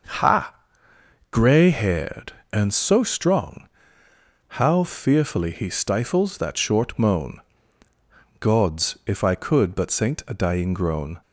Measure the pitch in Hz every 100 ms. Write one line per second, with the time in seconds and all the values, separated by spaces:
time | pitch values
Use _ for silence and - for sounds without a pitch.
0 | - - - 196 - _ _ _ _ _
1 | _ _ _ 117 117 151 180 143 104 85
2 | 71 - - - _ 107 104 - - 214
3 | 233 - 165 190 - - - _ _ _
4 | _ _ _ _ _ - 131 175 175 -
5 | - 147 147 95 85 82 95 - - 104
6 | 120 180 196 - 80 - - 107 123 -
7 | 110 87 67 - _ _ _ _ _ _
8 | _ _ _ _ 110 110 95 80 - -
9 | - 98 98 92 - 147 92 95 90 -
10 | 110 151 - 107 90 90 90 87 87 78
11 | 73 85 _